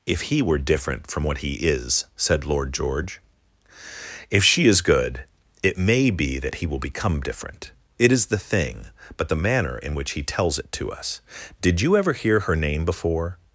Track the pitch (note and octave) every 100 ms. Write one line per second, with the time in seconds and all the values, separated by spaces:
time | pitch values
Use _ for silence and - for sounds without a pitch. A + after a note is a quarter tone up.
0 | - - - D3+ G#2 C#2+ C#2 D2+ - B1
1 | - D#2 D2+ C#2 C#2+ C#2 E2 C2+ A#1+ -
2 | - - - D2+ C#2 C#2+ C2+ B1+ C#2 C2+
3 | C2+ - _ _ _ _ _ - - -
4 | - - - G2+ - - C3 F2+ - C#2
5 | B1+ B1+ - _ _ _ F#2+ F2+ F#2 B2
6 | C3+ F2 C#2+ C2 C2 - E2 C2+ C2 -
7 | - D2+ B1+ - - - - _ _ -
8 | A#2+ B2+ - G2+ - G2+ C2+ A1 A1 -
9 | - - - D#2+ G2 B2+ D2+ A#1+ C#2+ D2
10 | C#2+ - C#2 - F2+ D2 - - - -
11 | - - _ - - - F2+ F2 D3+ G3+
12 | F#3 C3+ A#2 G#2+ F#2+ D#2+ D2+ D2+ E2 E2+
13 | E2+ E2 E2+ F2+ _